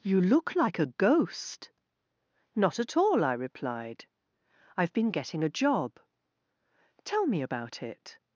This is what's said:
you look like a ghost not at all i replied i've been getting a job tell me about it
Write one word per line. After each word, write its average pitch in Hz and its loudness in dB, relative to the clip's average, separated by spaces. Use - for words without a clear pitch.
you 190 4
look 202 4
like 247 0
a 151 2
ghost - 0
not 196 2
at 233 -2
all 349 4
i 131 0
replied 120 -8
i've 175 0
been 226 0
getting 156 -4
a 156 0
job 196 -2
tell 415 0
me 190 0
about 120 -6
it - -14